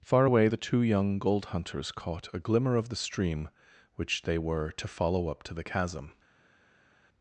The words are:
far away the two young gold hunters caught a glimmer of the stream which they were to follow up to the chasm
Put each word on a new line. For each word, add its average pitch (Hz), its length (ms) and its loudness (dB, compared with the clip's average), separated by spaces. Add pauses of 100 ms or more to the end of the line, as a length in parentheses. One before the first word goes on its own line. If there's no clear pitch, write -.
far 131 240 4
away 120 240 6
the 110 120 4
two - 260 2
young 101 340 4
gold 98 300 0
hunters 85 440 -6
caught - 420 -8
a 98 60 -6
glimmer 120 380 0
of 117 120 -2
the 120 60 -6
stream 80 540 -2 (460)
which - 280 -4
they 85 140 0
were 80 360 -2
to - 140 -10
follow 87 400 0
up 73 180 -8
to 85 100 -10
the 82 80 -8
chasm 87 540 -6 (1080)